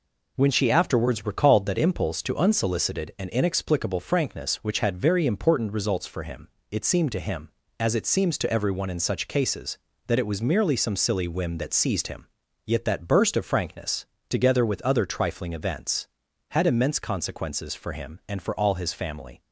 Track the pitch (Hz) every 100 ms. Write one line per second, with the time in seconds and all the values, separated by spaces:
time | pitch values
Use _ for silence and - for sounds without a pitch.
0 | _ _ _ - 139 - 127 135 180 117
1 | 123 113 110 - 147 113 98 92 170 -
2 | 82 80 - - 185 208 95 87 - 80
3 | 78 - 92 120 151 - - 151 104 90
4 | - 175 147 - 69 - 107 - 107 90
5 | 135 180 151 101 - 147 110 107 101 95
6 | - - 76 65 76 _ _ 107 - 175
7 | 156 104 82 82 80 _ _ _ 113 113
8 | - - 190 - - 113 101 92 95 90
9 | - 95 - 143 131 - - - _ _
10 | - 120 107 104 120 190 196 127 - 98
11 | - 98 87 85 87 82 78 - 139 101
12 | - - - _ _ _ - 113 - 90
13 | 85 160 214 113 - 120 87 - - -
14 | - _ _ 120 123 127 117 101 127 131
15 | 98 - 92 - 87 82 90 76 - -
16 | - _ _ _ _ 151 180 117 131 -
17 | - 95 - - 80 71 78 - 87 76
18 | 71 80 - 98 - 107 104 92 87 -
19 | 82 76 65 62 _